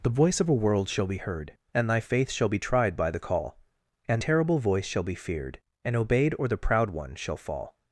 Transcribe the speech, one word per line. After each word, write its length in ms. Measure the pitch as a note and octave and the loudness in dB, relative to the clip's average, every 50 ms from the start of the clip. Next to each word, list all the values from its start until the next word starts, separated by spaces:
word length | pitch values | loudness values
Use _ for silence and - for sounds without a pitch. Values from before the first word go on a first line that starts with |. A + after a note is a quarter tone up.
| - | 0
The 60 | B2 | 0
voice 300 | A#2 C3 D#3 F3+ F3+ - | 4 4 4 4 4 2
of 100 | F#3+ E3 | 2 2
a 40 | D3 | 2
world 360 | A#2 G#2+ G#2 G#2 G2+ G2 - | 4 4 4 2 2 0 0
shall 160 | - - G2 | -2 -2 -2
be 120 | F#2 G2 | -2 -2
heard, 360 | F#2 - G#2 F2+ D#2+ D2+ C#2+ - _ _ _ _ | -4 -4 -6 -6 -6 -8 -10 -14 _ _ _ _
And 160 | A#2+ A#2 A2+ | -2 0 2
thy 100 | A#2 A2+ | 0 0
faith 320 | - - B2 B2 C3 - | 0 0 0 0 0 0
shall 180 | - - A#2+ G#2 | 0 0 0 0
be 80 | G#2 | 0
tried 380 | G2 - - - B2+ A#2+ G2+ E2+ | -2 0 2 2 2 2 2 0
by 160 | E2 E2 E2 | 0 -2 -2
the 80 | E2 E2+ | -2 -4
call; 380 | - - F#2 E2 C#2+ - - - - _ _ _ _ _ _ _ _ | -2 -2 -2 -2 -2 -4 -10 -14 -20 _ _ _ _ _ _ _ _
And 160 | - A#2 A2 | -2 -2 0
terrible 380 | - - D#3 D#3+ D#3+ E3 E3+ D3+ | 2 2 2 2 2 2 0 2
voice 260 | A#2 G2+ F#2+ G2 F#2+ | 2 2 2 2 0
shall 180 | - - G#2 | -2 -4 -2
be 120 | F2 F#2+ F2 | -2 -2 -6
feared, 440 | - - - E2+ D2+ C2+ C2 - - _ _ _ _ _ | -6 -6 -6 -6 -4 -6 -8 -12 -14 _ _ _ _ _
And 120 | A#2+ A#2 | -2 -2
obeyed 380 | A#2 A2+ A2 B2 B2+ C#3+ D#3 D#3 - | -2 2 2 2 2 4 2 0 -2
or 80 | C#3 | -2
the 100 | A#2 A2 | -2 -2
proud 340 | F#2+ - - A#2 A2 A#2 G2+ | 0 2 2 2 4 2 0
one 240 | E2+ D2+ C#2+ C2 - | -2 -8 -8 -8 -10
shall 200 | - - - D#2+ | -10 -6 -6 -6
fall. 380 | - - - D2+ C2+ A1+ - _ _ _ _ | -6 -6 -8 -8 -6 -8 -12 _ _ _ _